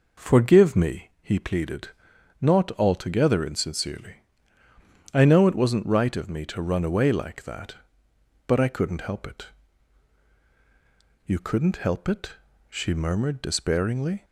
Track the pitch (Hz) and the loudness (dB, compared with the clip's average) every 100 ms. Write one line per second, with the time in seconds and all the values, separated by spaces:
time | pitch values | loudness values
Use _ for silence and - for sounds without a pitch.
0 | _ _ - 127 120 180 180 98 82 87 | _ _ 4 4 8 8 8 4 0 -4
1 | - _ - 98 - 90 78 - - _ | -14 _ -4 -4 -2 -4 -4 -10 -14 _
2 | _ _ _ _ 135 185 185 - 104 90 | _ _ _ _ 2 2 0 0 0 0
3 | - 98 156 95 73 - 78 76 - 73 | -2 0 2 2 -2 -6 -8 -6 -8 -10
4 | - - _ _ _ _ _ _ _ _ | -16 -20 _ _ _ _ _ _ _ _
5 | - 139 143 165 196 - 123 117 104 107 | -4 4 6 8 6 2 0 0 0 0
6 | 120 90 76 78 76 - 85 90 82 92 | 0 -4 -8 -8 -8 -6 -2 -2 0 0
7 | 139 95 - - - 55 - - _ _ | 0 0 -6 -14 -14 -14 -16 -20 _ _
8 | _ _ _ _ - 123 131 - 87 87 | _ _ _ _ -2 0 0 -2 -4 -4
9 | - 101 - - - _ _ _ _ _ | -8 -10 -12 -16 -20 _ _ _ _ _
10 | _ _ _ _ _ _ _ _ _ _ | _ _ _ _ _ _ _ _ _ _
11 | _ _ - 90 - 110 170 - 92 87 | _ _ -6 -6 -2 -2 -2 -2 -4 -4
12 | - 208 - - _ _ _ - - 82 | -4 -6 -10 -20 _ _ _ -8 -4 -2
13 | 82 92 135 139 - - - 82 101 123 | -2 -2 -4 -6 -6 -6 -2 -2 -2 -4
14 | 143 196 _ | -6 -8 _